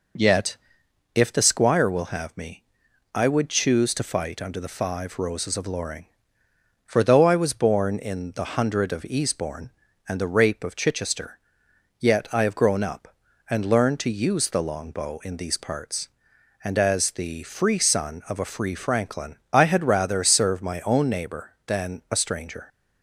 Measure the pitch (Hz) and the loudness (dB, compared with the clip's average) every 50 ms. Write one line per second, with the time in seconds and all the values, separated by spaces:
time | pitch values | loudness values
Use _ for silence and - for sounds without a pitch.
0 | _ _ _ - 110 107 98 95 - - - _ _ _ _ _ _ _ _ _ | _ _ _ 4 6 6 6 6 2 -2 -10 _ _ _ _ _ _ _ _ _
1 | _ _ _ 113 120 - - - - - - - 120 117 147 175 139 98 90 87 | _ _ _ 2 2 4 2 2 2 2 2 4 2 4 4 4 2 2 0 -2
2 | 85 - - 82 80 80 _ - 82 82 87 _ _ _ _ _ _ _ _ _ | -4 -4 -6 -8 -8 -8 _ -12 -12 -12 -14 _ _ _ _ _ _ _ _ _
3 | _ _ - 104 117 135 143 151 147 - - - - 139 123 117 120 117 - - | _ _ -2 0 2 2 2 0 -2 0 -2 0 4 4 4 4 4 2 0 -4
4 | - - - 92 82 82 82 - 90 95 90 92 90 87 - - 104 92 90 87 | -6 -4 -4 -4 -4 -4 -8 -8 -8 -8 -6 -8 -8 -10 -6 -4 -4 -4 -4 -6
5 | 92 90 - - 92 87 85 82 - 98 - 101 92 95 90 87 85 80 78 82 | -8 -8 -6 -4 -4 -4 -4 -6 -6 -6 -6 -6 -6 -6 -6 -6 -6 -8 -10 -12
6 | 87 _ _ _ _ _ _ _ _ _ _ _ _ _ _ _ _ _ - 117 | -16 _ _ _ _ _ _ _ _ _ _ _ _ _ _ _ _ _ 2 2
7 | 107 123 127 139 160 170 175 170 170 151 - - 120 110 107 101 98 98 101 - | 6 8 8 8 8 8 6 2 0 -2 0 2 2 4 4 4 2 0 -2 -4
8 | - 104 95 92 90 87 - - - - - - 117 113 101 101 101 90 87 80 | -6 -6 -6 -6 -6 -8 -6 -8 -8 -4 -2 0 0 0 2 0 0 0 -2 -8
9 | - - - 135 151 135 - - 85 76 69 82 85 - _ _ _ _ _ _ | -6 -6 -4 -2 -2 -2 -4 -4 -6 -8 -8 -10 -14 -16 _ _ _ _ _ _
10 | _ - 98 92 95 87 87 107 113 110 104 _ - 87 - - - 156 - - | _ -8 -4 -4 -4 2 4 4 4 4 4 _ -8 -10 -8 -2 -2 -2 -2 -2
11 | 104 - - - - - - _ _ _ _ _ _ _ _ _ _ _ _ _ | -6 -6 -6 -6 -8 -14 -16 _ _ _ _ _ _ _ _ _ _ _ _ _
12 | - 117 110 104 - - - 113 110 104 98 - 120 107 98 98 104 87 73 - | 2 2 2 2 0 -2 -2 0 0 0 2 2 2 2 2 0 -2 -4 -6 -10
13 | - - _ _ _ _ _ _ _ - 120 110 98 98 113 117 120 131 143 139 | -16 -20 _ _ _ _ _ _ _ -4 -4 -4 2 4 4 4 4 2 0 -2
14 | - 123 107 101 113 180 202 165 - - - 92 82 80 76 76 76 80 78 78 | -4 -6 -4 -2 -2 -2 0 -2 -2 -2 -2 -2 -2 -2 -6 -8 -10 -10 -10 -8
15 | 76 73 76 78 - 95 90 80 90 80 - - - - 78 73 78 _ - - | -8 -8 -10 -10 -10 -10 -8 -8 -6 -6 -6 -8 -6 -10 -10 -10 -8 _ -8 -10
16 | - _ _ _ _ _ _ _ _ _ _ _ - 101 95 104 98 98 98 92 | -10 _ _ _ _ _ _ _ _ _ _ _ -6 -2 2 2 2 2 2 0
17 | - - _ - 87 82 82 82 78 - - - 180 214 220 180 - - - 87 | -2 -4 _ -6 -8 -8 -8 -12 -12 -16 -6 -2 0 0 2 2 2 0 0 0
18 | 76 73 78 87 - - 104 98 92 - - - 110 95 90 - - - 127 113 | -2 -6 -10 -12 -10 -8 -6 -6 -6 -6 -4 -4 -4 -4 -4 -4 -2 -2 0 0
19 | 98 - - 78 73 76 76 _ _ _ - 127 156 160 185 180 170 127 104 95 | -2 -4 -8 -10 -10 -10 -14 _ _ _ 4 4 4 6 4 2 4 4 4 4
20 | 95 92 101 95 90 - - - 110 95 95 90 92 95 87 87 - 104 120 139 | 2 0 0 0 2 2 4 4 4 0 0 -2 -4 -6 -6 -6 0 0 2 2
21 | 147 131 107 90 85 73 80 78 - - _ _ _ - 104 98 92 90 92 90 | 2 0 -2 -4 -4 -8 -10 -12 -14 -16 _ _ _ -4 -4 -4 -4 -6 -10 -12
22 | _ _ - - - - 92 82 80 85 - - - - _ _ _ _ _ _ | _ _ -2 -2 -2 -2 -4 -8 -8 -12 -14 -16 -16 -18 _ _ _ _ _ _